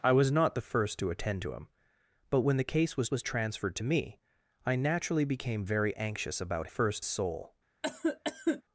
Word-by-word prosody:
I 130 Hz, -, +7 dB
was 135 Hz, +1 st, +7 dB
not 160 Hz, +2 st, +4 dB
the 125 Hz, -, 0 dB
first 110 Hz, -2 st, 0 dB
to -, -, 0 dB
attend 95 Hz, +2 st, -3 dB
to -, -, -4 dB
him, -, -, -12 dB, 0.6 s
but 135 Hz, -, +5 dB
when 140 Hz, +1 st, +4 dB
the 130 Hz, -, +3 dB
case 160 Hz, +3 st, +1 dB
was 125 Hz, -4 st, +1 dB
was 135 Hz, -3 st, 0 dB
transferred 110 Hz, -6 st, -2 dB
to 110 Hz, -, -3 dB
me, 150 Hz, +6 st, 0 dB, 0.5 s
I 130 Hz, 0 st, +3 dB
naturally 155 Hz, +3 st, +2 dB
became 125 Hz, -6 st, -2 dB
very 105 Hz, +1 st, +1 dB
anxious 110 Hz, -2 st, -3 dB
about 85 Hz, -3 st, -3 dB
first 105 Hz, -5 st, 0 dB
soul. -, -, -3 dB
120 Hz, 180 wpm, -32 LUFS, 105-140 Hz, 0.6 s, I